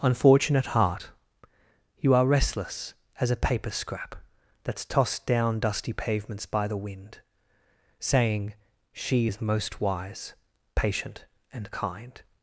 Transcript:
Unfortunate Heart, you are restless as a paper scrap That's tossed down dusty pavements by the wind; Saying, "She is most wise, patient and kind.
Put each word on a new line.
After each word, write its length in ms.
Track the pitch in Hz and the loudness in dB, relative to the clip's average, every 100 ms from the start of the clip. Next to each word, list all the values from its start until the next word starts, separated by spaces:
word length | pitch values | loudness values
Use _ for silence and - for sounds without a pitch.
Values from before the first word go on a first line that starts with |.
Unfortunate 600 | 131 123 139 139 - 139 | 2 6 8 8 6 0
Heart, 460 | - 117 92 87 - - _ _ - _ _ _ _ _ | 2 4 2 0 -12 -20 _ _ -20 _ _ _ _ _
you 160 | 135 | 4
are 100 | 127 | 4
restless 720 | 131 143 - 110 92 - - _ _ - | 4 4 2 -2 -8 -10 -14 _ _ -4
as 100 | 120 | -2
a 60 | |
paper 340 | 120 - 117 - | 0 0 0 -4
scrap 460 | - - 95 - - - _ _ _ | -8 -8 -10 -10 -14 -18 _ _ _
That's 200 | - - | -8 -8
tossed 440 | - 139 123 - - | 0 0 2 -2 0
down 320 | 120 117 110 | 0 2 0
dusty 340 | 110 101 - | -2 -2 -6
pavements 540 | 110 - 107 101 104 - | -4 -2 -4 -4 -12 -4
by 200 | 107 104 | -2 -2
the 100 | 104 | -4
wind; 420 | 101 95 101 - _ _ _ _ _ _ _ _ | -6 -10 -16 -20 _ _ _ _ _ _ _ _
Saying, 560 | - 135 117 107 101 - _ _ _ | 0 2 2 0 -4 -10 _ _ _
"She 360 | - - 127 | -12 -2 0
is 160 | 113 98 | 0 -2
most 400 | 107 107 - - | -2 -2 -2 -2
wise, 540 | 101 92 92 - - - _ _ _ | -2 -2 -6 -12 -16 -18 _ _ _
patient 520 | - 107 - - 101 - _ _ | 0 0 -2 -8 -14 -20 _ _
and 160 | 127 101 | -10 -10
kind. 500 | - 95 90 120 - - _ | -6 -6 -6 -14 -18 -20 _